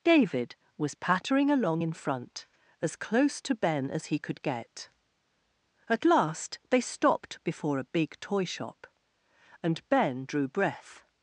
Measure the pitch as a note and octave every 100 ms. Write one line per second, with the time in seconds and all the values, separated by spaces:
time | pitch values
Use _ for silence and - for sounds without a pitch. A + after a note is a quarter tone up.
0 | - E4 G#3+ B2+ A#2+ - _ - D3+ -
1 | - F#3 - C4+ C#4+ C#4+ F#3 D#3+ E3 D#3+
2 | - C3 B2 - - _ _ _ E3 -
3 | - A3+ C#4+ - - B3 F3 D3+ C3+ D#3+
4 | - D3+ - D3+ D#3 B2 A2+ - - _
5 | _ _ _ _ _ _ _ _ - A3+
6 | E4 D#4 D#3 D#3+ - - _ B3+ - -
7 | G3 - - - - - D3+ C#3 B2 F3
8 | D3+ - - G3+ F3+ - A2+ - - _
9 | _ _ _ _ _ - E3+ E3 _ C#4
10 | F3 B2 C3+ D3 C#3 G3 F#3 - - -
11 | _ _